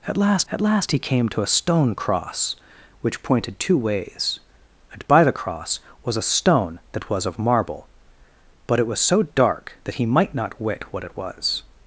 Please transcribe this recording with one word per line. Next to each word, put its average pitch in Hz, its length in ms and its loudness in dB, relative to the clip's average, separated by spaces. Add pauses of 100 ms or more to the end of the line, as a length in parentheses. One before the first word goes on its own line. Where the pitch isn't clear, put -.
At - 100 -2
last 202 340 2
at - 100 -4
last 214 300 0
he 143 80 2
came 123 300 2
to - 120 -2
a 101 60 -2
stone 151 480 2
cross, - 640 -2 (440)
which - 220 -4
pointed 117 360 0
two 180 180 2
ways, 104 600 -4 (520)
and - 160 -16
by 156 160 8
the 139 100 6
cross - 460 -8 (240)
was 113 140 -4
a 110 40 0
stone 101 580 2 (120)
that - 180 -8
was 95 160 -2
of 92 140 -4
marble; 107 480 0 (800)
but 117 120 2
it 117 80 2
was 110 120 -6
so 202 240 2
dark 120 600 0
that - 100 -6
he 123 100 -2
might 139 300 2
not 110 260 -6
wit 107 320 -4
what 95 120 -6
it 87 100 -14
was. - 480 -6 (240)